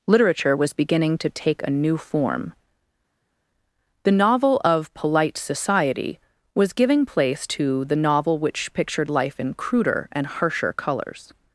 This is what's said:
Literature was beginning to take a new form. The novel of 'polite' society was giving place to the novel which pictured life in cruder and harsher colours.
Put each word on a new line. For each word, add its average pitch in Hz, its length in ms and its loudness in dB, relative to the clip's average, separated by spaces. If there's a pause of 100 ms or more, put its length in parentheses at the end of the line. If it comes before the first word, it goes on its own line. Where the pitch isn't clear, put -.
Literature 190 480 4
was 147 180 -2
beginning 160 460 0
to 151 100 -4
take - 360 -4
a 143 60 -2
new 151 260 0
form. 135 560 -4 (1500)
The 196 80 4
novel 240 520 4
of 160 300 2
'polite' 156 440 0
society - 840 -2 (340)
was 202 180 2
giving 277 320 2
place 139 420 -2
to 135 400 -2
the 147 100 0
novel 151 420 2
which - 340 -4
pictured 156 380 -4
life 139 300 -2
in 131 140 -4
cruder - 580 -2
and 143 140 -4
harsher 151 460 -4
colours. - 600 -8 (220)